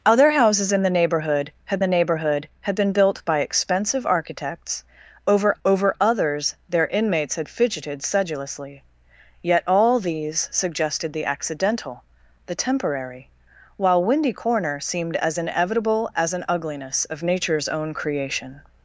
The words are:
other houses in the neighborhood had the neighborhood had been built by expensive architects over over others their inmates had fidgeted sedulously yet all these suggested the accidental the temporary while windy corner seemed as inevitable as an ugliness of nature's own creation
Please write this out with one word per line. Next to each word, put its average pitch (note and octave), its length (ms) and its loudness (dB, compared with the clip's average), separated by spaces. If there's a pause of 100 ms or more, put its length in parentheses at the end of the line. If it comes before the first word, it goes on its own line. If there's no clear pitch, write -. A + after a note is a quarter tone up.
other B3+ 280 6
houses G#3+ 400 2
in G3 100 2
the F#3 160 2
neighborhood D#3 540 0 (140)
had G3 140 -4
the F#3 160 0
neighborhood D#3+ 520 0 (140)
had G3 140 -4
been G3+ 180 0
built G3 340 4
by D3+ 140 2
expensive G#3 680 -2
architects - 760 -4 (440)
over G3+ 380 4
over G3 360 2
others E3 560 0 (140)
their E3+ 180 2
inmates F3+ 480 -2
had D#3+ 140 -6
fidgeted D3 520 -2
sedulously C#3+ 840 -4 (560)
yet E3+ 260 2
all A3+ 320 4
these D#3+ 500 -4
suggested D#3 600 -2
the D#3 140 -4
accidental D3+ 800 -2 (400)
the F3 100 -4
temporary C#3 760 -4 (440)
while F3+ 260 4
windy C4+ 300 2
corner F3+ 480 -2
seemed E3+ 380 -4
as D#3+ 200 -2
inevitable A3 800 0
as E3 160 0
an F3+ 160 -6
ugliness D3+ 560 -4
of D#3 180 -8
nature's E3+ 460 0
own D#3 260 -4
creation C#3 680 -6 (240)